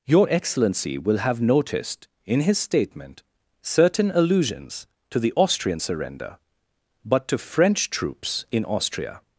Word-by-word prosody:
Your 175 +8 +6
excellency 110 - 0
will 105 +9 0
have 120 +2 -2
noticed, 130 +5 0 0.2
in 120 +8 +1
his 210 +6 +2
statement, 70 - -3 0.4
certain 180 +6 +3
allusions 170 - 0 0.2
to - - -1
the 115 -1 -1
Austrian 180 - +2
surrender, 70 -3 -7 0.7
but 130 0 0
to - - 0
French 185 +6 +2
troops - - -4
in - - -1
Austria. - - -4
130 Hz, 130 wpm, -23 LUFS, 105-175 Hz, 0.7 s, Your